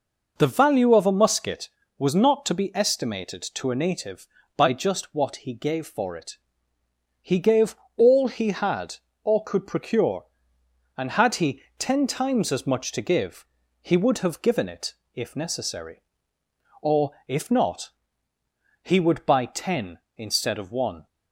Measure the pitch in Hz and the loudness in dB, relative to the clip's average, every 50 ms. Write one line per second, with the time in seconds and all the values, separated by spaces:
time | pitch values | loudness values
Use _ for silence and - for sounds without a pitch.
0 | _ _ _ _ _ _ _ _ 151 135 - - 277 294 285 254 247 240 226 214 | _ _ _ _ _ _ _ _ 0 0 4 4 4 4 6 4 6 6 6 6
1 | 180 202 196 190 220 - - - - - 87 - - - _ _ _ _ _ _ | 6 4 4 4 4 2 2 -2 -4 -6 -8 -8 -12 -18 _ _ _ _ _ _
2 | 135 139 139 185 233 277 277 277 - - 208 170 196 185 - 190 208 - - - | -2 0 4 4 4 4 4 2 -2 -4 -4 -2 -4 -4 -4 -4 -2 -2 -2 -4
3 | - 117 104 95 90 - - 90 - - _ - - 131 123 127 160 185 180 - | -4 -6 -6 -8 -10 -10 -12 -14 -14 -12 _ -6 -4 -2 -2 0 -2 -2 -2 -4
4 | - 101 92 - - _ _ _ _ _ _ - - 131 127 127 - 196 185 - | -8 -12 -14 -14 -18 _ _ _ _ _ _ 0 2 2 2 -2 -2 -2 -2 -4
5 | - _ - 143 139 120 - - - 135 120 107 - 147 160 160 151 - - - | -8 _ -4 -4 -4 -4 -4 -12 -12 -12 -12 -6 -6 -4 -4 -4 -8 -8 -8 -6
6 | 101 92 87 82 - - - _ _ _ _ _ _ _ _ _ _ _ _ _ | -6 -6 -8 -12 -14 -16 -20 _ _ _ _ _ _ _ _ _ _ _ _ _
7 | _ _ _ _ _ - 180 185 - 220 220 220 220 - - _ _ _ _ - | _ _ _ _ _ -2 -2 2 2 4 4 4 2 0 -2 _ _ _ _ 6
8 | 233 247 262 269 269 240 - - 233 214 180 - 208 196 143 98 87 85 - - | 6 8 8 6 4 0 -2 -2 -2 -2 -2 -2 -2 -4 -2 -4 -6 -10 -14 -18
9 | _ _ _ _ _ 214 220 208 214 - - 190 190 - - 156 - - - 226 | _ _ _ _ _ 0 0 0 0 0 -4 -4 -2 -2 -6 -6 -4 0 0 2
10 | 180 120 95 85 - _ _ _ _ _ _ _ _ _ _ _ _ _ _ - | 2 2 0 -4 -10 _ _ _ _ _ _ _ _ _ _ _ _ _ _ -8
11 | 131 127 - - 226 247 - - 175 143 131 - _ _ _ _ - - 262 285 | -8 -2 2 2 2 2 2 0 -2 -2 -2 -6 _ _ _ _ -2 -2 0 0
12 | 285 233 - - 262 269 269 233 175 - 143 123 - 139 131 123 - - - 131 | 0 -2 -2 -2 -2 0 0 0 0 0 -2 -2 0 -2 -2 -2 -2 -6 -6 -6
13 | 107 - 180 147 98 87 - - - _ _ _ _ _ _ _ _ - 175 180 | -2 0 0 0 0 -4 -10 -18 -20 _ _ _ _ _ _ _ _ 0 0 2
14 | 185 254 247 - - 180 151 - - 233 233 - 113 90 87 - - - _ _ | 2 2 0 0 -2 -4 -4 0 0 0 0 0 -4 -4 -8 -12 -12 -14 _ _
15 | _ _ _ 127 120 - - 131 160 175 - - - - - 87 82 82 82 _ | _ _ _ -10 -10 -8 -8 -8 -8 -6 -8 -8 -8 -8 -8 -10 -12 -14 -18 _
16 | _ _ _ _ _ _ _ _ _ _ _ _ _ _ _ - - 151 151 147 | _ _ _ _ _ _ _ _ _ _ _ _ _ _ _ -8 -2 0 0 0
17 | 147 139 - _ _ - 135 127 - - 240 247 160 90 85 - - - _ _ | 0 -2 -6 _ _ -6 -6 -6 -2 0 0 2 2 0 -2 -8 -14 -16 _ _
18 | _ _ _ _ _ _ _ _ _ _ _ _ _ _ _ _ _ - 175 190 | _ _ _ _ _ _ _ _ _ _ _ _ _ _ _ _ _ 2 2 2
19 | 165 170 160 - _ - 143 131 123 - - - - 190 180 143 104 87 85 _ | 4 2 0 0 _ 2 2 2 2 -4 -10 -10 -6 -4 -4 -4 -4 -8 -12 _
20 | _ _ _ - 110 104 - - - 120 107 107 98 90 110 127 127 110 87 80 | _ _ _ -14 -8 -4 -4 -2 -2 -2 -4 -4 -8 -8 -4 -4 -4 -4 -4 -10
21 | 76 _ _ _ _ _ | -18 _ _ _ _ _